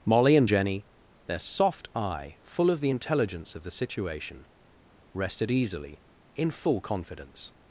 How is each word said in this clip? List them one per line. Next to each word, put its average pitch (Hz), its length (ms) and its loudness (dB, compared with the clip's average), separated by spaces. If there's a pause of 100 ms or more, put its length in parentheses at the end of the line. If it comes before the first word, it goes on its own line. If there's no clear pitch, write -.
Molly 123 320 6
and 131 140 6
Jenny, 98 380 2 (400)
their 87 120 -4
soft - 560 0
eye 82 480 -6
full - 280 0
of 165 100 -2
the 139 100 0
intelligence 120 680 -2
of 80 100 -14
the 90 60 -8
situation, 80 760 -6 (680)
rested 95 380 -2
easily 87 500 -2 (340)
in 160 160 0
full 127 300 0
confidence. - 720 -8 (200)